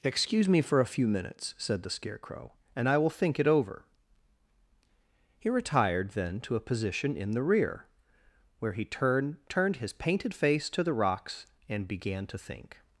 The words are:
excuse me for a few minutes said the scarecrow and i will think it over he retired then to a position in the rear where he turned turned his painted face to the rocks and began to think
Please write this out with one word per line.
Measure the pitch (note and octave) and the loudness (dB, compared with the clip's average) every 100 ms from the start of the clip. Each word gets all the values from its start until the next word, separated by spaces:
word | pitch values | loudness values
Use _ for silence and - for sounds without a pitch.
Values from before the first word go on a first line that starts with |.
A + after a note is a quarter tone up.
excuse | C3+ - - A3 F#3+ | -2 -2 0 2 6
me | F3 | 4
for | C#3 C#3 | 6 4
a | B2 | 4
few | - A#2 | 2 2
minutes | G2+ F#2 - - - | 2 -2 -8 -12 -8
said | - G2+ | -2 -2
the | F2+ | -2
scarecrow | - G#2 G#2 - - - _ _ | -8 -8 -12 -12 -12 -12 _ _
and | C3 B2 | -2 2
i | D3 | 4
will | D#3 | 2
think | - F3 C#3 | 2 0 2
it | D3+ | 4
over | D#3 G2 - - _ _ _ _ _ _ _ _ _ _ _ _ _ _ _ | 4 2 -8 -18 _ _ _ _ _ _ _ _ _ _ _ _ _ _ _
he | A3 | -2
retired | B3 A#3+ C#3+ G2+ F2 G2 | -2 2 2 4 2 -2
then | G#2 F2 G2 | -2 -2 -4
to | - | -2
a | A#2 | -4
position | - A#2+ G#2+ - C#3+ | -2 -2 0 -2 -2
in | G#2 G2 | -2 -2
the | A2+ | -2
rear | C#3+ G#3 B2+ - - _ _ _ _ _ _ _ | 2 2 2 -4 -16 _ _ _ _ _ _ _
where | A2+ | -4
he | G2+ | -4
turned | G#2+ - C3 C3 C#3+ D#3+ _ | -6 0 2 2 0 -6 _
turned | - F#3+ C#3+ | 0 0 -2
his | A2 | -6
painted | - D#3+ F#3+ A#3 | -4 -2 0 -2
face | - D3 D3+ - | 0 2 2 0
to | - | -2
the | E3+ | 0
rocks | A#2+ G2 F#2 - - - _ - | 2 2 0 -6 -16 -16 _ -6
and | G#2 F#2+ | -6 -4
began | F#2+ G2 F#2+ F#2+ | -4 -4 -4 -6
to | F#2+ | -10
think | - - - - _ _ | -10 -14 -14 -20 _ _